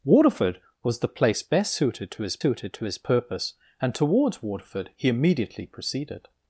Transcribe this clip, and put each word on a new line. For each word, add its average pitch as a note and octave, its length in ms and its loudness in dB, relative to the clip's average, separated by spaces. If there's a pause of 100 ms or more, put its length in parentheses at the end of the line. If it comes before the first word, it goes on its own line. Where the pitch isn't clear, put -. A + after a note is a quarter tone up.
Waterford E3 560 4 (220)
was A#2+ 180 -2
the - 100 -2
place A2+ 320 2
best F#3+ 320 0
suited A2 380 -2
to - 100 -10
his G2 160 -6
suited A#2+ 360 -2
to - 100 -8
his G#2 160 -6
purpose; - 560 -4 (260)
and B2 140 -2
towards G#3 480 0
Waterford G2 520 -8
he - 140 -2
immediately B2 560 0
proceeded. - 640 -10 (200)